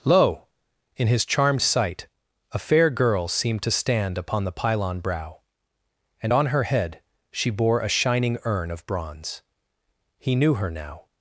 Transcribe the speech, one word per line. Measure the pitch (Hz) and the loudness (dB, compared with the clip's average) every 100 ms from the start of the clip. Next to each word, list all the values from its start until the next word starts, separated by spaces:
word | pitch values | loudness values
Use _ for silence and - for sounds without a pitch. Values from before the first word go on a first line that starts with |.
Lo! | 135 185 127 80 _ _ _ _ _ | 4 4 4 0 _ _ _ _ _
in | - 117 | -2 0
his | 120 | 2
charmed | - - 143 135 | 0 0 2 2
sight | - 131 98 - - _ _ _ _ | 0 0 0 -4 -16 _ _ _ _
a | 104 | -8
fair | - 156 165 | 2 4 4
girl | 123 123 101 87 | 4 2 2 0
seemed | - 120 110 | -2 -2 -2
to | - | -2
stand | - - 117 98 92 | -2 0 0 0 -4
upon | - 107 | -2 -2
the | 95 | -2
pylon | - 117 110 95 90 | -2 0 0 0 -2
brow, | 92 82 78 - _ _ _ _ _ _ _ _ | -4 -4 -8 -16 _ _ _ _ _ _ _ _
and | 110 | 0
on | 123 147 | 2 2
her | 143 | 0
head | 117 127 85 - _ _ _ | 0 0 -2 -6 _ _ _
she | - 123 | -4 -4
bore | 104 113 117 | 0 2 2
a | 104 | 0
shining | - 127 123 123 117 | -2 0 0 0 -2
urn | 117 98 85 | -2 -2 -4
of | 85 | -8
bronze. | - 95 80 76 78 - _ _ _ _ _ _ _ _ | -6 -6 -6 -10 -12 -14 _ _ _ _ _ _ _ _
He | 135 | -2
knew | 123 156 | 2 2
her | 117 95 | 2 -2
now. | 80 73 76 _ _ | -4 -10 -14 _ _